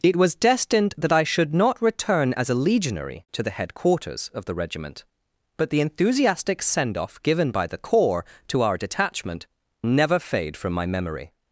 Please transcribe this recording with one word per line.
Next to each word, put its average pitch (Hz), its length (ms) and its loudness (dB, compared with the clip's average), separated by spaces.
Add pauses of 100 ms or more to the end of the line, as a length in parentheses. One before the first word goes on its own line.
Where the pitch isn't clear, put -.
It 175 120 6
was 175 180 4
destined 226 640 2
that 156 140 0
I 160 120 4
should 151 300 0
not 214 260 2
return 180 540 0
as 120 160 -2
a 127 60 2
Legionary 127 680 -2 (100)
to 117 100 -6
the 104 80 -4
headquarters 98 840 -4
of 107 120 -10
the 90 100 -6
regiment, 82 480 -8 (540)
but 156 120 0
the 147 100 2
enthusiastic 196 840 0
send 120 340 0
off - 240 -8
given 160 300 0
by 92 160 -2
the 87 100 -8
corps 117 480 2 (220)
to 127 160 0
our 98 160 0
detachment - 680 -4 (380)
never 147 380 4
fade 80 360 -4
from 92 140 -4
my 87 160 -2
memory. 87 460 -4 (180)